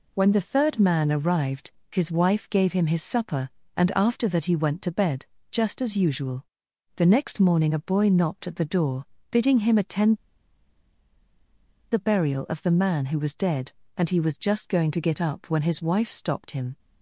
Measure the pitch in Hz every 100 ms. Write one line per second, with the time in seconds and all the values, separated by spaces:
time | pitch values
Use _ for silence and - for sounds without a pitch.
0 | _ - 196 202 - 277 302 294 190 165
1 | 151 147 156 175 135 135 - _ _ -
2 | 170 165 180 208 - 196 190 185 160 165
3 | - 240 226 139 135 - - - 175 -
4 | 214 - 220 170 175 165 151 156 185 170
5 | 185 135 - - _ - 220 - 247 202
6 | 175 131 135 127 _ _ _ _ _ -
7 | 175 233 - - 185 170 156 156 - 190
8 | 208 180 165 - 180 170 160 185 147 131
9 | - - _ 240 247 254 214 220 190 190
10 | 214 220 _ _ _ _ _ _ _ _
11 | _ _ _ _ _ _ _ _ _ 220
12 | - 208 151 135 - 160 175 170 190 160
13 | 131 151 147 - 190 143 127 _ - -
14 | 170 180 160 - 202 208 - 175 160 165
15 | 160 151 165 139 - 160 156 165 165 190
16 | 226 - - 139 - 135 127 135 _ _